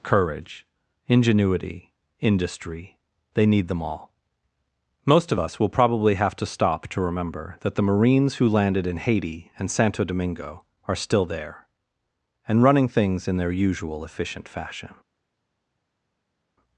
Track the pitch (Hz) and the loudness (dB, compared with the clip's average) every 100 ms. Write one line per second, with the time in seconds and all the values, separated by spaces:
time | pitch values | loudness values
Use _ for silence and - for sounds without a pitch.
0 | - 107 87 76 80 - _ _ _ _ | 2 2 2 -4 -12 -20 _ _ _ _
1 | - 123 117 104 98 90 90 90 _ _ | 2 4 4 4 2 0 -4 -12 _ _
2 | _ _ 113 98 87 - 87 82 87 _ | _ _ 0 2 -2 -6 -12 -12 -14 _
3 | _ _ _ - 107 104 95 87 78 78 | _ _ _ 0 4 2 0 -4 -6 -10
4 | - _ _ _ _ _ _ _ _ _ | -14 _ _ _ _ _ _ _ _ _
5 | - 160 165 101 82 - 104 - 120 117 | 2 2 4 -2 -4 -2 0 2 2 4
6 | 107 98 101 - 101 - 98 80 - - | 2 2 0 -2 -10 -2 -2 -2 -6 -4
7 | 90 87 87 78 82 - 101 - 101 101 | -4 -4 -6 -8 -14 -8 -6 -2 0 4
8 | 117 135 139 - 120 107 101 95 90 87 | 4 4 2 2 2 2 2 0 -2 -4
9 | - 107 82 82 - - 95 - 110 - | -2 -2 -2 -10 -16 -10 -6 0 0 0
10 | 92 92 90 82 73 85 _ _ - 92 | -4 -2 -4 -6 -10 -14 _ _ -6 -6
11 | - 107 87 82 76 - _ _ _ _ | 0 0 0 -6 -10 -16 _ _ _ _
12 | _ _ _ _ - 113 127 143 127 - | _ _ _ _ 0 4 6 4 2 2
13 | 98 92 - 92 87 92 98 87 80 76 | 0 0 -2 -2 -2 0 0 -2 -6 -10
14 | 78 - 85 - - 90 80 - - - | -10 -8 -8 -8 -12 -12 -12 -14 -18 -20
15 | _ _ _ _ _ _ _ _ _ _ | _ _ _ _ _ _ _ _ _ _
16 | _ _ _ _ _ _ _ | _ _ _ _ _ _ _